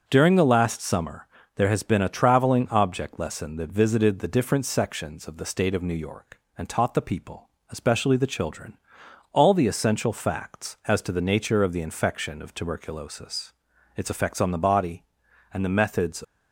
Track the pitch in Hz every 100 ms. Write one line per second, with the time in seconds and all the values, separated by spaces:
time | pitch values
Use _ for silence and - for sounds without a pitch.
0 | _ 135 165 190 147 117 113 - - 90
1 | 78 - - _ _ - 101 104 - 107
2 | 95 - 127 127 131 127 120 110 98 90
3 | 76 - 80 - 76 80 80 95 110 113
4 | 107 95 - 123 - 139 127 - 104 -
5 | 80 78 - 80 82 - 95 92 87 82
6 | 73 - _ - _ - 95 - 117 -
7 | - 95 - - _ _ _ - - 117
8 | 139 131 131 - 82 - - - _ -
9 | - - _ - 160 185 113 - 117 107
10 | 117 104 104 80 - - - - - 104
11 | - 90 90 104 - 107 98 87 80 -
12 | 95 - - 76 76 - 85 82 - 78
13 | 76 - - - - _ _ _ _ -
14 | 95 98 95 - 95 87 95 101 90 87
15 | _ _ _ _ _ 98 95 98 107 -
16 | 87 - - _ _